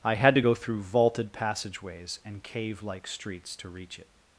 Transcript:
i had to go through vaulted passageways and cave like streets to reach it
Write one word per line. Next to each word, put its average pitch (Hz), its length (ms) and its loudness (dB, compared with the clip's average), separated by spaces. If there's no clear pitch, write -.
i 110 120 2
had 135 200 8
to 139 60 8
go 120 160 6
through 110 280 -4
vaulted 117 500 2
passageways 92 880 -8
and 101 200 -12
cave 110 400 -8
like 95 240 -10
streets - 500 -12
to - 140 -16
reach 90 280 -14
it 90 120 -20